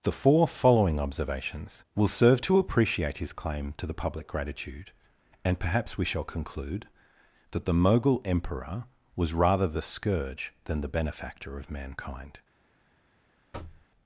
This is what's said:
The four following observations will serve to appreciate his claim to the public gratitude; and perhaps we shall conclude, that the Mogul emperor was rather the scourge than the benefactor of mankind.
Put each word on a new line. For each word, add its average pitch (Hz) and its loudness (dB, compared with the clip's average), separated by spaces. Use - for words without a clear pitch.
The 101 2
four 151 4
following 104 4
observations 69 -6
will 104 4
serve 123 6
to 190 2
appreciate 110 2
his 78 -6
claim 73 -6
to - -6
the 80 -6
public - -6
gratitude; 71 -8
and 90 2
perhaps 90 -2
we 92 0
shall 76 -2
conclude, 76 -6
that 85 -4
the 90 2
Mogul 110 4
emperor 87 -2
was 82 0
rather 92 4
the 80 -2
scourge 71 -4
than 78 -2
the 71 -4
benefactor 71 -6
of 71 -14
mankind. 67 -10